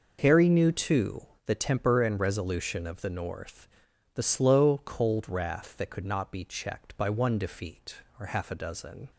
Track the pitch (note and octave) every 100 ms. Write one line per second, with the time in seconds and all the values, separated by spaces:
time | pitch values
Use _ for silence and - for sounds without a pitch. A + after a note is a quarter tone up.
0 | _ - C#3 E3 F3 E3+ E3 E3 - D3+
1 | F#2+ - - _ - A2 - C3 B2+ B2
2 | A2+ G2+ G2 G#2 F#2 F2 - G2 E2+ F2
3 | G2 F2 F2 F2 - - - _ _ _
4 | _ - - - C3 C3+ D3 C#3+ - -
5 | A2+ A2 - F2+ E2+ E2 - - F#2+ -
6 | F#2+ G2 F#2+ F#2+ F2 - - - - -
7 | G2+ G#2+ B2 A2 F#2 - E2+ - - -
8 | _ - G2 G#2+ - F2 E2+ E2+ - F#2
9 | -